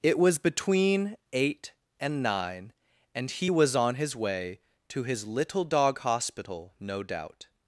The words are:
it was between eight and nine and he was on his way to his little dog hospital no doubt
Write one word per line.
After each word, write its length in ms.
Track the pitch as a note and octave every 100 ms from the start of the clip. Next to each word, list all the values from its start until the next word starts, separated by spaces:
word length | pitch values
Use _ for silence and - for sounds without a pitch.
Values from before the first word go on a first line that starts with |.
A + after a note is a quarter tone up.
it 140 | D#3 D3+
was 220 | F3+ D#3+
between 760 | E3+ - - F#3+ F#3+ G3 G3+ G#3+ _
eight 420 | B2+ C#3 - - _ _ _
and 240 | C#3+ D3
nine 500 | A#2+ G2 F2+ F#2 G2+ _ _ _ _
and 160 | B2 B2+
he 220 | - F#3
was 260 | E3+ D3
on 200 | B2+ A#2+
his 200 | B2+ D3+
way 440 | B2 G#2+ F#2+ F2+ F#2+ _ _ _
to 160 | -
his 240 | A#2 A#2+ G#2+
little 380 | A2+ D#3 G3
dog 340 | E3 D3+ C#3 C3
hospital 760 | B2+ A#2 - - G2+ F2 F2 _
no 240 | G2+ G2
doubt 460 | F#2+ E2+ D#2 - - _